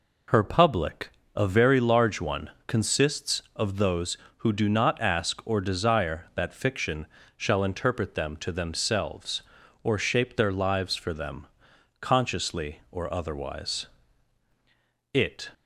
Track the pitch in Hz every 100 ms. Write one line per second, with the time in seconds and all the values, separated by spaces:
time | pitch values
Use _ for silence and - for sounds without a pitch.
0 | _ _ - 117 101 - 170 98 76 -
1 | - _ _ - 101 101 123 131 120 117
2 | 117 - 80 73 80 - - 113 104 -
3 | 143 - - - _ - 104 98 98 87
4 | 87 - - _ 117 104 104 107 127 -
5 | 110 85 85 - - 110 95 92 113 113
6 | 85 80 - - 87 - 131 - - 78
7 | 78 - - _ - 101 98 92 127 123
8 | 95 - 78 78 - 85 85 82 - 107
9 | 78 - - - - - - _ 120 104
10 | - 123 123 - 104 95 95 95 92 -
11 | - 78 73 69 71 _ _ _ _ _
12 | - 127 - 92 - 87 73 76 _ 90
13 | 82 87 80 73 69 73 - - - _
14 | _ _ _ _ _ _ _ _ _ _
15 | _ 135 92 - - -